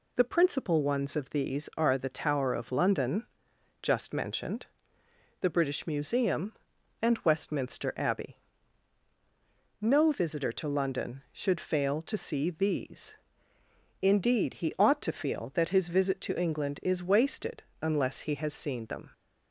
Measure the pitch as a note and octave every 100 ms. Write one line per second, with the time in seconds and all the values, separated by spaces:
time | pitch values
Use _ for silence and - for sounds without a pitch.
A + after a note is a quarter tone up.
0 | _ - A#3+ - F4+ C#4 - D#3+ C#3+ C#3
1 | C#3 D3+ C3 D3 C3+ C3+ - - D#3 C3
2 | C3+ - D#3 D3 C3+ A#2+ A#2 B2+ F#3 F#3
3 | B2 F#3 - _ _ _ _ _ - A#2+
4 | - D3 - - - A3+ - _ _ _
5 | _ _ _ _ F3+ E3+ D3 D3 - D3
6 | D3 B3 A3+ B2+ G3+ _ _ _ _ _
7 | A#3 A#3 E3+ D3+ - D3 B2+ - C3+ -
8 | C#3 A2+ - - _ _ _ _ _ _
9 | _ _ _ _ _ _ _ _ G#3+ C#4+
10 | D#4+ C#4+ E3 D3 C3 - D3+ C#3+ C#3 B2+
11 | A2+ C3+ _ - - F3 - D3+ C#3 D3+
12 | - G#3 - C#3 D#3+ D#3+ G3+ D3+ - -
13 | - - _ _ _ _ _ _ _ _
14 | F#3+ G3+ A3+ B3 D3 - E3 - G#3+ D4+
15 | - - C#3+ G#2+ B2 - E3 F#3+ E3+ F3
16 | F#3+ - - - F3 D3+ C#3+ C#3+ F3+ F3+
17 | F3+ G3+ C4+ - - - _ _ D#3+ D3+
18 | C3 - - C#3+ D#3 - D3+ B2+ A2+ -
19 | - _ _ _ _